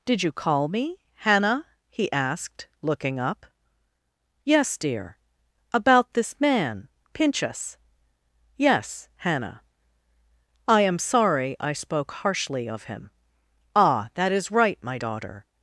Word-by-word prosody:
"Did 245 -7 +1
you 170 - 0
call 145 0 0
me, 255 - -4 0.2
Hannah?" 215 +7 +3 0.2
he 205 -4 -3
asked, 140 +3 -3
looking 140 -3 -3
up. 130 +1 -4 1.0
"Yes, 295 -2 +3
dear. 115 - -5 0.6
About 250 +1 +5
this 235 +2 -2
man, 170 - +1 0.2
Pinchas." 300 -3 -1 0.8
"Yes, - - +1
Hannah." - - -3 1.1
"I 220 -2 +7
am 190 -3 +2
sorry 155 - +2
I 150 +1 -2
spoke 145 0 -4
harshly 140 - -3
of 110 -2 -9
him,'' - - -13 0.6
"Ah, 105 +2 +5
that 185 +1 +1
is 195 0 -1
right, 225 -3 +4
my 125 +4 -7
daughter. 110 -3 -8
175 Hz, 120 wpm, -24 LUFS, -, 1.1 s, I